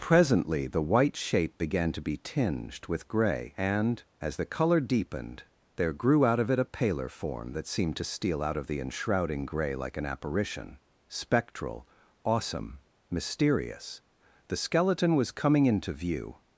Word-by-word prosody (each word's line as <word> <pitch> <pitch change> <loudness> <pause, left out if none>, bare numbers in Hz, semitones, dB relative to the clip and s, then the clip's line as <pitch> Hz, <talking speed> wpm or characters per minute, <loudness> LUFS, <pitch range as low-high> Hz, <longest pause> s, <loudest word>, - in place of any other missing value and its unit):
Presently 130 - +5
the 65 +5 -1
white 115 - +4
shape 85 +3 0
began 85 0 0
to 80 - -7
be 75 -1 -3
tinged - - -3
with - - -4
grey, 105 - 0
and, 105 +5 0 0.2
as - - -5
the - - -2
colour 165 +1 +3
deepened, 115 - -3 0.3
there 80 -2 0
grew 135 - +5
out 115 0 +4
of 120 - +1
it 130 -1 +3
a 130 - +3
paler 65 - -2
form - - -7
that - - -6
seemed 80 -3 -1
to - - -3
steal - - -2
out 75 +1 -1
of 75 -3 -5
the 75 -2 -3
enshrouding 70 +3 -2
grey 70 +1 -2
like 65 +1 -7
an 75 - -3
apparition, 75 +9 -4 0.3
spectral, - - -2 0.4
awesome, 110 -10 -1 0.3
mysterious. 145 - -1 0.5
The - - -3
skeleton 170 -1 +3
was 125 - +1
coming 145 -1 +5
into 100 -6 +2
view. 85 +2 -5
95 Hz, 160 wpm, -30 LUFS, -, 0.5 s, Presently